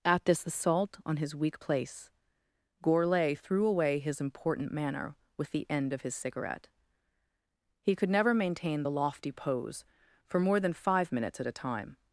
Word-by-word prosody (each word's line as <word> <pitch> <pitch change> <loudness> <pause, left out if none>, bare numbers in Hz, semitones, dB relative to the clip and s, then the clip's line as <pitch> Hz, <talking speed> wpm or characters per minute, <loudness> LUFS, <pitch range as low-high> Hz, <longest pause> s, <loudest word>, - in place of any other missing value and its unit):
At 175 +1 +4
this 175 -1 +4
assault 175 +4 +1
on 155 -1 -1
his 150 0 -3
weak 155 +1 -2
place 140 -5 -3 0.7
Gourlay 165 -2 +4
threw 190 +7 0
away 155 -8 +3
his 145 -1 -4
important 140 +1 -2
manner 145 0 -4 0.2
with 150 -1 -5
the 155 - -2
end 140 -2 0
of 135 - -4
his 130 - -4
cigarette. 130 -1 -6 1.1
He 200 - +3
could 190 0 0
never 215 +4 +5
maintain 170 -7 0
the 140 - -1
lofty 145 0 -1
pose 135 -3 -4 0.4
for 180 - +1
more 195 +3 +5
than 185 -3 +1
five 185 +1 +1
minutes 120 -2 -2
at - - -4
a - - -2
time. - - -6
155 Hz, 170 wpm, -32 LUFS, 145-180 Hz, 1.1 s, never